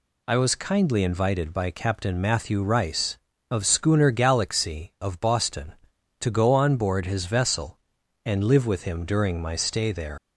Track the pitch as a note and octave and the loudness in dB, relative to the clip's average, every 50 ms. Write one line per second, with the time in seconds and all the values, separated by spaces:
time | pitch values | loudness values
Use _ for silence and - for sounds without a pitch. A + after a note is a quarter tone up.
0 | _ _ _ _ _ - A#2 B2 B2+ B2+ - - - - F#3+ G3+ G3 D3+ A#2+ G#2 | _ _ _ _ _ -2 0 2 2 0 -2 -4 -4 -2 2 2 2 2 2 2
1 | F#2+ F2+ F2+ F2 F#2+ F#2+ G2 F2+ E2 D#2+ E2 F#2+ F2+ F2+ - - - A#2 A2 - | 2 2 2 0 0 0 0 -2 -4 -4 -4 -4 -4 -4 -6 -4 -4 -4 -4 -2
2 | - G2+ F2+ F2+ F#2 G#2 A#2 A2 - - A2 G2+ G2 G2 A2+ A#2+ F#2+ D#2+ D#2 - | -4 -4 -2 0 0 0 0 0 0 -2 -2 -2 0 0 0 0 0 -2 -4 -4
3 | - - - _ _ _ _ _ _ _ B2 A2 G2 - - - - D#3+ D#3+ D3+ | -6 -6 -6 _ _ _ _ _ _ _ -6 -4 0 0 -2 2 4 4 4 6
4 | D3 C#3+ A#2 A2 B2 C3 C3+ A#2+ G2 - - - - F#2 D#2 D#2 F2 - _ _ | 4 4 4 2 2 4 4 2 0 -2 -2 -4 -4 -4 -6 -10 -12 -14 _ _
5 | G2 G2 F2+ - - A2+ A#2 A2+ - - - D2 D2 D2+ - _ _ _ _ _ | -8 -8 -6 -2 0 0 2 2 0 -4 -6 -8 -12 -12 -16 _ _ _ _ _
6 | _ _ _ _ - B2 G2+ A2 A2 A#2+ C3+ C3+ C#3 C#3+ C#3+ B2 G#2+ G2 F#2+ G2 | _ _ _ _ -4 -2 2 4 4 4 4 4 4 2 2 2 2 0 0 0
7 | F2+ F2+ G2 F#2+ F2 F2 A2 B2 B2+ - - - C#2+ - - _ _ _ _ _ | -2 -2 -4 -4 -2 0 0 0 2 0 -2 -4 -6 -10 -14 _ _ _ _ _
8 | _ _ _ _ _ A#2 G#2 G2 G2+ A2 C3+ C#3+ B2 A2+ G2 - - F#2+ E2+ E2 | _ _ _ _ _ -2 0 0 4 4 4 4 4 2 -2 -2 -2 -6 -6 -6
9 | E2+ E2+ G2+ G#2 G#2+ F#2+ F2 E2+ E2 D#2+ E2 E2 - - - A2+ A2 A2 F#2+ F2 | -4 -2 0 0 0 0 -2 -4 -4 -6 -6 -4 -6 -4 -2 -2 -2 -2 -4 -4
10 | D#2+ D2 C#2+ C#2 _ _ _ | -8 -8 -10 -14 _ _ _